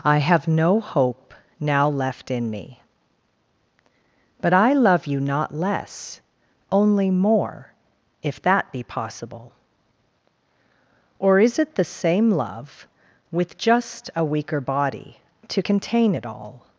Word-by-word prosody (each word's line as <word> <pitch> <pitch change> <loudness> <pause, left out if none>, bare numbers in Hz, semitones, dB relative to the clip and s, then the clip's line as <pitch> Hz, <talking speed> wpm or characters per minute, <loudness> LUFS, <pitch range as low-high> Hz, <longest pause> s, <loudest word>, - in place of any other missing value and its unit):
I 150 0 +4
have 165 +3 +2
no 165 +6 +3
hope 130 - -2 0.3
now 145 -1 +2
left 130 -3 -4
in 120 -2 -3
me: 105 -5 -11 1.6
but 170 - +1
I 210 +9 +6
love 195 -11 +4
you 140 -1 -3
not 140 +3 -2
less, 185 +7 -5 0.5
only 200 -1 +3
more, 200 +4 +1 0.6
if - - -5
that - - +2
be - - -7
possible: - - -10 1.7
or 195 0 +4
is 235 +8 +4
it 310 0 -1
the 185 - +2
same 185 +7 +1
love 130 - -6 0.4
with 175 +1 -3
just 235 0 0
a 165 - 0
weaker 150 -1 -3
body 135 +1 -4 0.3
to 195 - 0
contain 205 +2 +1
it 120 - -5
all? 110 +2 -14
165 Hz, 125 wpm, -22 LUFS, 140-200 Hz, 1.7 s, I